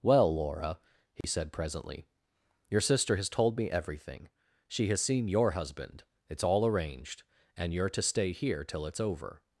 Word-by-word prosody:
"Well, 80 - +7
Laura," 75 -2 -3 0.3
he - - -9
said 80 0 -2
presently, 80 -2 -7 0.6
"your 105 +1 +4
sister 135 -6 +4
has 100 -1 -1
told 115 0 +3
me 115 -2 -1
everything. 75 -3 -6 0.4
She 115 - 0
has 105 -2 +2
seen 130 -2 +2
your 95 - +4
husband - - -8 0.2
it's - - -7
all 105 +3 +4
arranged 80 - -2 0.3
and 85 0 -3
you're 90 +3 0
to - - -3
stay 90 - +2
here 90 - -2
till 75 -1 -6
it's 75 - -8
over 105 -8 -4
95 Hz, 170 wpm, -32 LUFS, 80-110 Hz, 0.6 s, Well